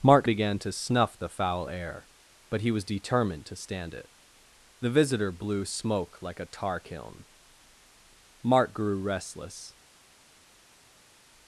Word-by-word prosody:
Mark 135 -1 +10
began 105 -3 +2
to 100 - -5
snuff 120 +2 +2
the 85 - -4
foul 90 0 -2
air, 90 -1 -8 0.4
but 110 - -1
he 120 +1 +2
was 105 -4 -1
determined 100 - 0
to - - -12
stand 85 -3 -7
it. - - -13 0.7
The 120 - 0
visitor 125 -8 +4
blew 100 +2 -3
smoke 105 -5 -2
like - - -9
a - - -6
tar - - -4
kiln. - - -14 1.2
Mark 125 +1 +6
grew 105 -2 -1
restless. 95 -1 -6
105 Hz, 130 wpm, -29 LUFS, 95-120 Hz, 1.2 s, Mark